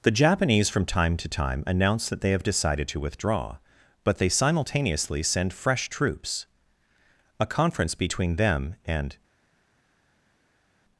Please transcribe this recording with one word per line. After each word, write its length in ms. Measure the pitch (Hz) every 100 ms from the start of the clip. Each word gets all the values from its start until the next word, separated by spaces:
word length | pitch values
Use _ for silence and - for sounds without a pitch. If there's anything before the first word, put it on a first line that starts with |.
The 80 | 123
Japanese 560 | 110 151 196 185 107 104
from 200 | 107 90
time 280 | 92 82 85
to 100 | 82
time 360 | - 67 65 -
announce 420 | 92 98 113 -
that 120 | -
they 100 | 98
have 100 | 95
decided 480 | 104 - 85 73 73
to 140 | 80
withdraw, 560 | 73 - 101 104 55 62 _ _ _ _
but 120 | - 95
they 120 | 92
simultaneously 920 | - 135 165 135 143 123 76 - 73
send 280 | 80 92 92
fresh 380 | - 135 131 -
troops. 560 | - 135 76 - - - _ _ _ _ _ _ _ _ _
A 80 |
conference 500 | 110 - 165 - 85
between 420 | - 90 - 90 82
them 380 | 107 76 69 - -
and 300 | 80 69 - _ _ _ _ _ _ _ _ _ _ _ _ _ _ _ _ _